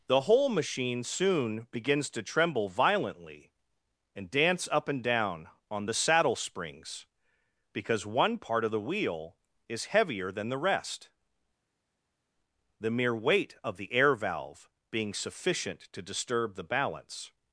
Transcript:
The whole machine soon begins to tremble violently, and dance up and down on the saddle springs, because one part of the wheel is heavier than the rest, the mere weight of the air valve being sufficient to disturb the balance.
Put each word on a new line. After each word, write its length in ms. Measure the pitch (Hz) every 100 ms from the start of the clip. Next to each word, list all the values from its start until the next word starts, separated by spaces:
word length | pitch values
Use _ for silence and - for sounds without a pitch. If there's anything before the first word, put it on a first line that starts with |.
| -
The 140 | 131
whole 280 | 135 240 285
machine 540 | 196 135 - 123 123
soon 640 | 120 - 190 175 117 110 117
begins 380 | 123 117 143 139
to 120 | 117
tremble 460 | 104 - 170 127 101
violently, 840 | 92 147 202 117 87 82 73 _ _ _ _ _ _ _
and 140 | - 90
dance 380 | 139 165 180 -
up 180 | 151 -
and 120 | 139
down 460 | 120 117 104 82 80 _ _
on 180 | 104 104
the 80 |
saddle 420 | 113 - 165 151 104
springs, 680 | - 95 82 71 73 - - _ _ _ _ _ _
because 320 | 113 - 113 104
one 320 | 113 190 233
part 260 | - 113
of 80 | 110
the 80 | 107
wheel 560 | 107 208 131 82 80 _ _ _ _
is 180 | 117 -
heavier 460 | 202 202 104 92
than 180 | 98 110
the 80 | 135
rest, 520 | 180 185 - - - _ _ _ _ _ _ _ _ _ _ _ _ _ _ _ _ _
the 120 | 110
mere 240 | 120 123 113
weight 400 | 117 202 135 -
of 140 | 120 95
the 140 | 98
air 220 | 123 143
valve 560 | 120 101 80 69 73 - _ _
being 220 | 113 107
sufficient 680 | 95 - - 185 170 104 85 -
to 100 | -
disturb 520 | 90 92 - 117 113
the 100 | 95
balance. 680 | 82 123 127 78 - - - _ _